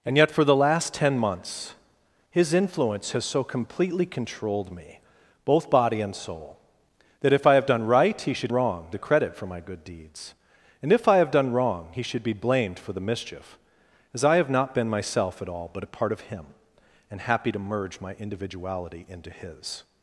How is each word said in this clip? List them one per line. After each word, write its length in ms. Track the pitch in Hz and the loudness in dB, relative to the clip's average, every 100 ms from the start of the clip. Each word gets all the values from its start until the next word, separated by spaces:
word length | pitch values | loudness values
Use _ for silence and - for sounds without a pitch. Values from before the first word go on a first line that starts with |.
And 120 | - 139 | 2 4
yet 140 | 156 | 4
for 120 | - | 4
the 120 | 143 | 4
last 380 | 139 143 165 - | 6 4 2 -2
ten 240 | - 147 131 | 0 0 2
months 580 | 107 90 - - - - _ _ _ _ _ | -2 -4 -10 -14 -14 -18 _ _ _ _ _
his 240 | 175 165 | 0 2
influence 580 | 175 196 - 120 104 - | 2 2 0 0 -2 -4
has 140 | 127 | -4
so 180 | - 139 | -2 -2
completely 600 | 127 127 117 - 180 175 | -2 -6 -6 -2 -2 0
controlled 680 | 180 - 113 - 107 101 92 | -4 -4 -8 -6 -4 -4 -4
me, 280 | 87 73 - _ _ _ _ | -12 -16 -20 _ _ _ _
both 260 | - 156 160 | 2 2 4
body 300 | 143 120 110 | 4 4 -2
and 160 | 101 | -4
soul, 460 | 95 - 82 76 - _ _ _ _ _ _ | -6 -12 -12 -14 -20 _ _ _ _ _ _
that 140 | 139 | 2
if 120 | 139 | 6
I 100 | 151 | 8
have 100 | 139 | 6
done 180 | 135 117 | 4 0
right 360 | 110 123 185 214 | 4 4 4 0
he 140 | - | -6
should 200 | 131 123 | -4 -2
wrong 380 | 123 123 87 82 | 0 0 -2 -10
the 60 | 95 | -12
credit 380 | - 151 107 - | 2 2 2 -6
for 100 | 95 | -10
my 140 | 87 | -10
good 240 | 82 90 | -12 -14
deeds, 500 | 92 82 78 - - _ _ _ _ _ | -14 -18 -18 -18 -18 _ _ _ _ _
and 100 | 143 | 2
if 160 | 240 - | 4 6
I 100 | 196 | 4
have 120 | 156 | 4
done 220 | 143 131 | 2 2
wrong 380 | 120 127 87 82 | 0 0 -2 -8
he 120 | 123 | -10
should 200 | 120 123 | -6 -4
be 100 | 113 | -4
blamed 460 | 104 117 131 104 87 | -2 0 0 0 -6
for 140 | - | -10
the 80 | 95 | -6
mischief, 560 | 95 117 - - - - _ _ _ _ _ | -4 -4 -6 -16 -18 -20 _ _ _ _ _
as 100 | 123 | 0
I 140 | 143 175 | 4 4
have 140 | 143 | 4
not 240 | 131 135 127 | 0 0 0
been 140 | 113 | 0
myself 520 | 104 - - 92 - | -2 0 0 0 -4
at 80 | 92 | -10
all, 200 | 87 85 | -10 -10
but 100 | 98 | -12
a 40 | 98 | -12
part 240 | - 107 | -4 -2
of 100 | 110 | -2
him, 240 | - 101 71 - _ _ _ _ _ | -8 -14 -14 -20 _ _ _ _ _
and 100 | 101 | -12
happy 300 | - 117 117 | -2 0 0
to 80 | 104 | -4
merge 400 | 98 104 95 - | -6 -6 -6 -10
my 160 | 95 101 | -12 -10
individuality 880 | 104 98 98 92 92 92 85 85 90 | -12 -10 -10 -10 -8 -8 -8 -14 -16
into 220 | 90 85 | -16 -16
his." 520 | - 87 78 - - _ _ | -14 -16 -14 -14 -14 _ _